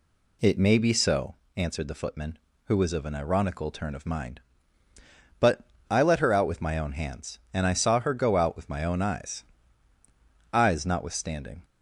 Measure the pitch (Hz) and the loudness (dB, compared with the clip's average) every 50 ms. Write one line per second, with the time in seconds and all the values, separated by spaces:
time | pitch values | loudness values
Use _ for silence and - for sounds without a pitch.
0 | _ _ _ _ _ _ _ _ - 101 - - 95 101 110 113 110 117 113 - | _ _ _ _ _ _ _ _ 2 2 4 4 4 4 4 4 4 2 2 2
1 | - - 76 69 64 65 - _ _ _ _ 104 90 82 - - 76 71 73 - | 2 2 2 0 -2 -6 -12 _ _ _ _ -4 -4 -4 -4 -6 -6 -6 -6 -6
2 | - 73 - 76 76 78 80 _ _ _ _ _ _ - 113 95 95 80 85 80 | -8 -8 -6 -6 -8 -8 -8 _ _ _ _ _ _ 0 2 2 2 2 0 -4
3 | 69 76 73 71 71 76 90 98 101 92 - - 78 76 - - 85 76 69 69 | -4 -6 -6 -6 -2 0 0 2 2 0 -2 -4 -8 -8 -6 -6 -8 -8 -8 -6
4 | - 87 82 78 65 60 64 - _ _ _ _ _ _ _ _ _ _ _ - | -6 -4 -4 -4 -6 -10 -14 -16 _ _ _ _ _ _ _ _ _ _ _ -20
5 | - - - - _ _ _ _ - 120 - - - _ _ _ _ _ 104 120 | -20 -20 -20 -20 _ _ _ _ 4 4 4 2 -8 _ _ _ _ _ 2 4
6 | 147 170 170 139 151 127 104 98 98 71 82 - 82 78 80 80 78 73 67 76 | 4 4 4 4 4 4 4 4 2 0 -2 -2 -2 -2 -2 -2 -2 -4 -4 -4
7 | 78 69 62 - - - - - _ _ - 95 92 92 92 - - 117 110 123 | -6 -6 -8 -12 -14 -16 -16 -18 _ _ -2 0 2 2 2 2 2 2 2 2
8 | 113 151 131 123 131 117 101 90 85 82 - - - - 73 73 78 85 87 90 | 0 -2 -2 0 0 2 4 4 2 2 0 -6 -12 -8 -6 -4 -2 -2 -2 0
9 | 95 104 95 - - - - - _ _ _ _ _ _ _ _ _ _ _ _ | -2 -2 -4 -6 -8 -12 -14 -14 _ _ _ _ _ _ _ _ _ _ _ _
10 | _ _ _ _ _ _ _ _ _ _ - 117 120 110 87 73 73 90 90 - | _ _ _ _ _ _ _ _ _ _ 2 2 4 4 2 0 -2 -2 -2 -2
11 | - 85 - - - - 78 73 67 - 52 87 - _ _ _ | -4 -8 -10 -8 -8 -8 -8 -8 -10 -12 -16 -16 -18 _ _ _